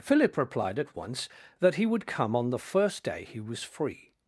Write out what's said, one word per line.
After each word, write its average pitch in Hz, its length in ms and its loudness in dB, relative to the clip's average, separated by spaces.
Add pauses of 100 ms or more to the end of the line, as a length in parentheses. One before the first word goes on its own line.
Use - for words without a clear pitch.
Philip 285 340 4
replied 113 440 -2
at - 180 -6
once 98 340 -8 (320)
that 180 160 6
he 208 100 2
would 226 200 0
come 113 300 0
on 120 140 2
the 123 80 -2
first 196 480 0
day 87 200 -6
he 110 160 -12
was 113 220 -8
free. - 520 -8 (140)